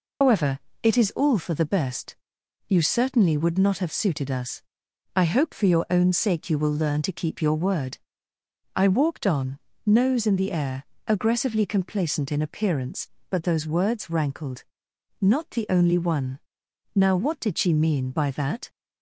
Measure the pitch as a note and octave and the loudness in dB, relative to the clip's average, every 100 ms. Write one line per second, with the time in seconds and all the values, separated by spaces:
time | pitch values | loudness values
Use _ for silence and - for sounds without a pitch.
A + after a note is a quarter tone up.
0 | _ _ C4+ G3+ C#3+ C3+ - - - B3 | _ _ 2 2 0 -2 -10 -2 0 2
1 | G#3+ - D4 A3 - D#3 D#3 F#3+ C3 - | 0 0 0 0 -2 -2 0 0 -2 -6
2 | - - _ _ _ _ _ F#3 D#3+ - | -14 -20 _ _ _ _ _ 0 2 0
3 | C4 B3 F3+ D3+ E3 F3 G3 G3 F3 - | 0 2 2 2 0 2 2 0 -4 -2
4 | G3+ - C#3 C3 B2 - _ _ _ _ | -2 -2 -4 -4 -6 -12 _ _ _ _
5 | _ - E3 G#3+ E4 - G3 E3 - F3+ | _ 0 2 2 0 0 2 2 2 2
6 | F3+ F3+ G#3 E3 - D3+ D3+ D3 D3+ D3 | 2 0 -2 -2 -2 0 0 0 0 -2
7 | D3 - D#3+ - D3+ D#3 F#3 F3+ C3 - | -4 -4 -6 -2 -2 0 -2 -2 -4 -10
8 | _ _ _ _ _ _ _ - G3 G3 | _ _ _ _ _ _ _ 0 2 2
9 | D#4+ - G3+ C#3+ C3 C#3 _ _ - A3 | 0 0 -2 0 -2 -8 _ _ 2 4
10 | C4 B3+ G#3+ F#3+ F#3+ E3+ C#3 C3 - - | 4 0 0 0 0 -2 -4 -6 -10 -16
11 | - G#3 A3 A#3 B3+ A3 G3+ G3+ F3+ G#3 | -4 0 0 0 -2 -2 0 0 -2 -4
12 | E3+ - C#3 D3 D3+ - G#3 D3 B2+ - | -2 -2 -2 -2 -4 -2 -2 0 -4 -8
13 | - - _ F3+ E3+ D#3+ D3+ E3 G3 A#3 | -14 -18 _ -2 0 -2 0 0 0 -2
14 | - E3 D3 - C#3+ B2 - _ _ _ | -4 -2 -2 -4 -8 -8 -14 _ _ _
15 | _ _ F#3+ C4+ - - G#3 F3+ F3 F3 | _ _ 2 2 0 -6 0 2 4 2
16 | F3 D3+ C3 C3+ _ _ _ _ _ G3+ | 0 -2 -2 -8 _ _ _ _ _ 2
17 | F#3+ F#3 B3 D#4+ A3 - F3+ D#3 D#3+ C#3+ | 2 2 -2 -2 -4 -2 0 2 2 0
18 | B2+ C3 C#3+ C3+ C#3 A3+ - _ _ _ | -2 -2 -2 -2 -4 -6 -10 _ _ _